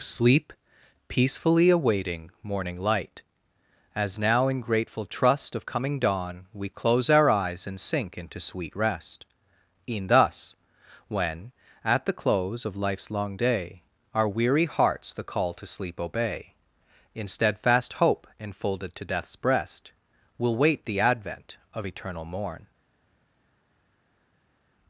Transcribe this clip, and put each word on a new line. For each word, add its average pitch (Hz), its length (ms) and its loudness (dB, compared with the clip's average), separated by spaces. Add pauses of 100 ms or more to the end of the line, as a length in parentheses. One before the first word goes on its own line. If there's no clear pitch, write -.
Sleep - 500 4 (580)
peacefully 165 600 4
awaiting 98 640 0 (100)
morning 92 380 -4
light. 101 420 -2 (760)
As 104 220 -2
now 113 300 2
in 135 120 0
grateful 113 460 -2
trust - 480 2
of 113 140 -6
coming 135 320 -4
dawn 92 540 -2
We 101 160 -6
close 120 420 2
our 151 180 6
eyes 92 380 0
and 95 120 -8
sink 120 380 -2
into 85 220 -10
sweet 82 360 -8
rest, 98 500 -2 (600)
E'en 104 200 -4
thus, 113 480 2 (520)
when 90 440 -4 (340)
at 113 220 2
the 190 60 -2
close 104 520 0
of 98 100 -4
Life's 98 360 -2
long 101 260 -4
day 98 460 -2 (320)
Our 110 120 2
weary 120 380 2
hearts - 480 0
the 104 100 -8
call 90 300 -2
to - 140 -10
sleep 90 320 -6
obey, 87 540 -4 (600)
In 107 140 -6
steadfast 117 680 2
hope 156 320 2 (140)
enfolded 98 560 -6
to 101 100 -8
Death's 90 300 -4
breast - 560 -2 (480)
We'll 120 160 0
wait 143 320 0
the 101 120 -2
advent 107 600 -2 (160)
of 104 120 -6
eternal 87 380 -8
morn. 87 440 -8 (2250)